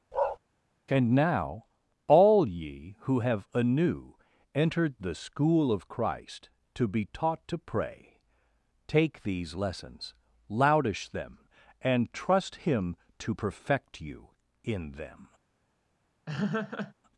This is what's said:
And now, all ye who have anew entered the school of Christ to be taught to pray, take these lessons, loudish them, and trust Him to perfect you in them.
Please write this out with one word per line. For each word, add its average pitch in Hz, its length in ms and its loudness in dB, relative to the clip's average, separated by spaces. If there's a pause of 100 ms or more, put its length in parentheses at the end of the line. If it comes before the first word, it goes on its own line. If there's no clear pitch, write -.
(920)
And 127 200 4
now, 117 540 2 (420)
all 190 400 8
ye 80 540 -10
who 131 180 0
have 113 340 -2
anew 120 640 0 (380)
entered 160 440 0
the 90 140 -4
school 151 580 0
of 95 160 -2
Christ - 600 -8 (240)
to 123 140 0
be 101 180 -2
taught - 420 -4
to 170 100 -6
pray, - 640 -8 (680)
take 156 340 0
these 90 320 -4
lessons, 92 600 -8 (340)
loudish 131 600 2
them, 67 380 -10 (340)
and 123 300 0
trust - 440 -2
Him 98 400 -2 (240)
to 110 160 -4
perfect - 680 -6
you 67 280 -14 (340)
in 90 300 -6
them. 71 360 -16 (1900)